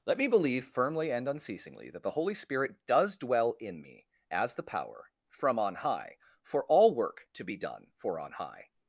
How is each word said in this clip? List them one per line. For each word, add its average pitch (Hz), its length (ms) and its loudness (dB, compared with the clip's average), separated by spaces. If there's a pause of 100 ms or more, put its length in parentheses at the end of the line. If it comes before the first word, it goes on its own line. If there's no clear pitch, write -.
Let - 140 0
me 269 100 0
believe 143 380 4
firmly 156 460 -2
and 123 160 -2
unceasingly 80 640 -6
that 87 100 -12
the 98 100 -2
Holy 170 220 0
Spirit 135 440 -4 (100)
does 175 300 4
dwell 117 420 2
in 90 240 -10
me, 64 240 -20 (240)
as 101 240 0
the 165 80 -6
power 58 480 -8 (160)
,from 123 320 0
on 98 160 0
high, 120 420 -6 (240)
for - 240 -2
all 185 300 8
work - 380 -4
to - 100 -10
be 98 120 -6
done 57 420 -10
for 90 200 -4
on 73 140 -10
high. - 380 -12 (180)